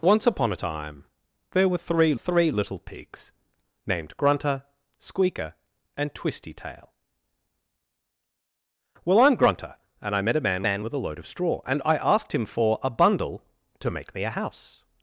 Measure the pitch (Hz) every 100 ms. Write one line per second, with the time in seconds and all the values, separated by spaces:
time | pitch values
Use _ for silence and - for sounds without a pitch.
0 | 160 214 247 202 120 92 90 78 76 73
1 | - _ _ _ _ 185 190 180 - 165
2 | 160 131 - 175 165 104 101 90 - -
3 | - - - _ _ _ _ _ - 87
4 | 78 - 143 143 147 135 _ _ _ _
5 | - - 185 - 78 - _ _ _ -
6 | 147 - 165 - - 76 85 - - _
7 | _ _ _ _ _ _ _ _ _ _
8 | _ _ _ _ _ _ _ _ _ _
9 | - 196 277 226 247 - 82 - _ _
10 | 107 101 101 147 113 92 101 101 110 139
11 | 87 78 - - 175 117 - 139 151 156
12 | 131 208 - 135 110 - 110 110 135 123
13 | 185 208 78 - _ _ _ _ 117 80
14 | - 92 104 113 175 - - - _ _